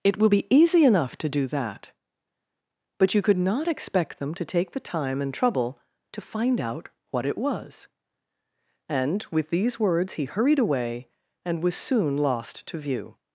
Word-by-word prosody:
It 200 0 +3
will 215 +1 +5
be 205 -1 +3
easy 325 +3 +7
enough 185 - +4
to 155 - -3
do 140 -1 -1
that, 125 -7 -5 1.1
but 190 0 +4
you 210 - +4
could 205 -2 +3
not 200 - 0
expect 190 - -2
them 140 +2 -4
to 175 - -5
take 175 +3 -1
the 270 - -5
time 140 - -3
and 135 -1 -3
trouble 130 - 0 0.3
to 210 - -8
find 240 +4 -1
out 115 0 -6 0.2
what - - -3
it - - -2
was." - - -5 1.0
And, 150 +8 -1
with 155 -1 -1
these 215 +9 0
words, 185 -3 +1
he 150 - -3
hurried 245 - +2
away, 125 - -1 0.4
and 170 -1 -3
was 180 0 +1
soon 165 - +1
lost 130 -6 -2
to - - -6
view. 145 -5 -5
175 Hz, 175 wpm, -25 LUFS, 140-215 Hz, 1.1 s, easy